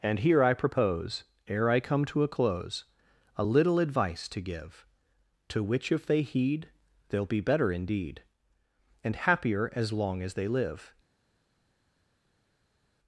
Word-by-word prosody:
And 105 -1 0
here 155 +1 +6
I 125 0 +6
propose, 125 - -1 0.2
Ere 110 +4 +1
I 120 +1 +5
come 145 +2 0
to 150 +1 0
a - - +3
close, 115 -11 -2 0.5
A - - 0
little 155 +11 +4
advice 125 - 0
to 105 - -7
give; 85 -5 -11 0.6
To 110 - -1
which 120 - -1
if 160 -1 +1
they 150 0 +3
heed, 140 +3 -1 0.4
They'll 100 -1 -1
be 105 0 -1
better - - +3
indeed, 90 -3 -4 0.8
And 110 -2 -2
happier 120 - +2
as 115 -3 -2
long 100 -4 -2
as 95 0 -7
they 95 0 -2
live. 125 +2 -3
115 Hz, 140 wpm, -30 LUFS, 100-140 Hz, 0.8 s, here